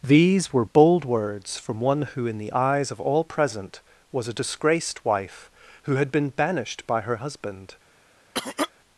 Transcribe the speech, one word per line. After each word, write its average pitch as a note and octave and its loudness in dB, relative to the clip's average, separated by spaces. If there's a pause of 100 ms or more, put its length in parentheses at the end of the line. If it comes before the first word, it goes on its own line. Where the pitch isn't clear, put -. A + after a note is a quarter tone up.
These E3+ 6
were A#2+ 2
bold D#3+ 6
words G#2+ -4
from A2 -8
one C#3 0
who, B2+ -6
in A2 -4
the G#2+ -10
eyes C3+ 0
of A#2+ -12
all C#3+ 0
present, A2+ -4 (320)
was B2 -4
a A#2 -8
disgraced - -2
wife, G2 -4 (320)
who C#3 -2
had C#3 -2
been D3 0
banished - -4
by A2+ 0
her A2+ -4
husband. G2+ -12 (1200)